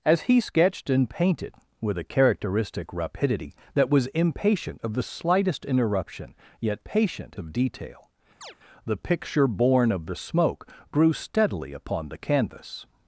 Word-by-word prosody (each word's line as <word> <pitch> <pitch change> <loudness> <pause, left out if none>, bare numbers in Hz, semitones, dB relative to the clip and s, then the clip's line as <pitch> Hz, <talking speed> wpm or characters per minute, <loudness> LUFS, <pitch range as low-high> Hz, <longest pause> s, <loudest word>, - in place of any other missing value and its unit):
As 155 +1 +5
he 250 +6 +5
sketched 185 -8 +2
and 130 -3 +3
painted, 175 +5 -1 0.3
with 105 -5 -2
a 85 - -5
characteristic 110 -6 +1
rapidity - - -3 0.2
that 130 - +3
was 140 -3 +4
impatient 170 +6 0
of 110 -1 -4
the 125 - 0
slightest 180 +1 0
interruption 115 -8 -1 0.3
yet 105 -2 -3
patient 215 - -2
of 80 -5 -9
detail, 130 +5 -4 0.8
the 110 -3 -2
picture 150 - +1
born 120 +1 +4
of 85 -5 -4
the - - -6
smoke - - -1 0.2
grew 160 +2 +5
steadily 205 - -1
upon 75 +1 -6
the - - -11
canvas. - - -2
130 Hz, 140 wpm, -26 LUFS, 110-170 Hz, 0.8 s, As